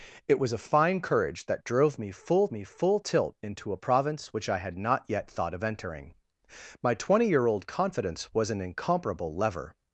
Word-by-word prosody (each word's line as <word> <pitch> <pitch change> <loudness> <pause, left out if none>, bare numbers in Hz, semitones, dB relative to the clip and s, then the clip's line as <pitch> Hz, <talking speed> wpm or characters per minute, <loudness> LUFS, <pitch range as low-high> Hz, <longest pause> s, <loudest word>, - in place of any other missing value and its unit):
It - - +5
was 130 -3 -1
a - - -1
fine 155 - +3
courage - - 0
that - - -3
drove 140 +4 +3
me 100 -3 -7
full 180 - +2
me 100 -3 -8
full 185 - +1
tilt 205 - 0
into 105 -1 -8
a - - -3
province 140 +4 0
which 110 - -3
I - - +1
had 90 -2 -8
not 95 - +1
yet - - -4
thought 85 +1 -3
of 90 - -9
entering. 85 -8 -6 0.7
My 120 -2 +2
twenty 220 +5 +4
year 140 - +4
old 105 -6 0
confidence 185 +1 -3
was 110 0 +1
an 105 -3 -3
incomparable 90 - -3
lever. 110 -2 -3
115 Hz, 195 wpm, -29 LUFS, 95-155 Hz, 0.7 s, It